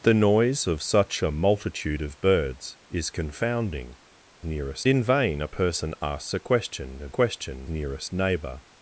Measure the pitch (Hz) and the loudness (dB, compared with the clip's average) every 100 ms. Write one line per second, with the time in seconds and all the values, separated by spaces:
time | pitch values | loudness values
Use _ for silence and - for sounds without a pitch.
0 | 113 110 104 107 120 139 - 78 - 107 | 6 6 6 6 4 0 -2 -2 2 2
1 | 98 - 82 76 95 104 - - 78 76 | 2 0 -2 2 2 2 -2 -6 -4 -4
2 | 73 - 95 92 67 62 - - _ 87 | -6 0 4 4 2 -6 -14 -16 _ -6
3 | 80 - 78 73 117 120 110 73 62 64 | -4 -4 -6 -2 -2 0 -2 -4 -10 -18
4 | _ _ _ _ 82 78 69 69 131 135 | _ _ _ _ -6 -4 -4 0 2 2
5 | 113 135 117 73 76 - 90 85 80 - | 2 2 2 0 -4 0 0 0 -6 -4
6 | 76 71 - 95 - 123 - - 65 65 | -6 -6 -6 -8 0 -2 0 -10 -10 -10
7 | 71 - 120 - - 65 65 80 71 69 | -8 0 0 0 -10 -10 -6 -4 -4 -6
8 | - 92 95 90 69 65 _ _ | -6 -2 0 0 -4 -12 _ _